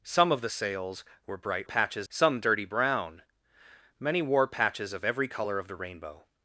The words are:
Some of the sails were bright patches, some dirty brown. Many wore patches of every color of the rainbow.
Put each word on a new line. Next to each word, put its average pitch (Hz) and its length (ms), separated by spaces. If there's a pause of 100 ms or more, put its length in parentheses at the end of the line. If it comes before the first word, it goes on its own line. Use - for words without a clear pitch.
Some 175 280
of 131 100
the 113 80
sails 95 540 (220)
were 98 120
bright 95 320
patches, 107 460
some 143 320
dirty 107 240
brown. 101 580 (800)
Many 156 220
wore 135 240
patches 104 460
of 98 120
every 127 240
color 104 320
of 90 100
the 95 60
rainbow. 82 500 (200)